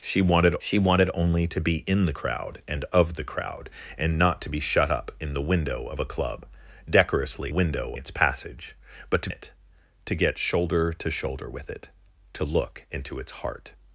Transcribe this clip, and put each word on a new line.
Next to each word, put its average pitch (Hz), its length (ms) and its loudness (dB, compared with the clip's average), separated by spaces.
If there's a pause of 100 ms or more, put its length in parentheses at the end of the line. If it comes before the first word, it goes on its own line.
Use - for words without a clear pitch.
She - 200 0
wanted 87 380 6
she - 180 0
wanted 92 340 6
only 85 360 2
to - 120 -2
be 82 260 0
in 95 200 2
the 76 60 0
crowd - 580 -6
and 76 240 -4
of 82 220 4
the 76 100 -6
crowd - 460 -8 (260)
and 80 220 0
not 87 240 4
to 80 80 -6
be 73 100 -2
shut 73 300 2
up 60 280 -2
in 76 140 -6
the 69 80 -2
window 73 460 0
of 73 120 -8
a 76 60 -2
club, 60 400 -4 (440)
decorously 78 640 2
window 73 480 0
its - 140 -8
passage, - 640 -2 (340)
but 87 140 2
to - 80 -2
it, - 240 -10 (540)
to 95 100 -2
get 82 240 0
shoulder 85 540 2
to - 180 -4
shoulder - 380 -4
with 67 200 -10
it, - 220 -12 (420)
to - 120 -2
look 73 460 -2
into 67 280 -8
its - 140 -6
heart. - 420 -8 (200)